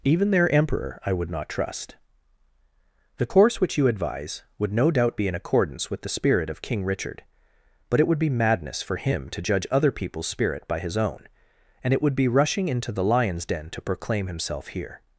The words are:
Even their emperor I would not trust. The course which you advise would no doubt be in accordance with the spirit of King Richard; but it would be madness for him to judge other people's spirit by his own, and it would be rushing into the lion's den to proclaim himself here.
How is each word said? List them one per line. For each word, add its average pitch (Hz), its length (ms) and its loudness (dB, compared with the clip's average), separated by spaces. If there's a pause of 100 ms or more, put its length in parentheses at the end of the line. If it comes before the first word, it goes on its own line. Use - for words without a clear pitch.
Even 180 280 2
their 180 200 4
emperor 147 540 0
I 98 80 0
would 87 160 -2
not 80 200 -6
trust. - 460 -6 (1200)
The 123 100 -2
course 208 360 4
which - 160 0
you 135 120 4
advise 76 560 -4 (120)
would 101 160 -2
no 131 200 4
doubt 120 260 2
be 104 100 0
in 87 80 0
accordance 85 540 0
with - 140 -6
the - 60 -8
spirit 92 420 0
of 76 100 -8
King 101 240 -4
Richard; - 380 -4 (680)
but 123 100 4
it 156 80 6
would 160 120 2
be 156 100 0
madness 110 540 0
for 92 140 -4
him 80 340 -2
to - 100 -6
judge 95 320 0
other 139 220 2
people's - 340 -6
spirit 80 400 -4
by 82 140 -4
his 87 160 -4
own, 101 320 -4 (520)
and 127 120 0
it 131 100 2
would 143 140 2
be 135 100 2
rushing 147 400 2
into 123 240 -2
the 95 140 -2
lion's 107 400 2
den 82 240 -4
to - 120 -10
proclaim 101 460 -2
himself 82 400 -6
here. 65 340 -10 (180)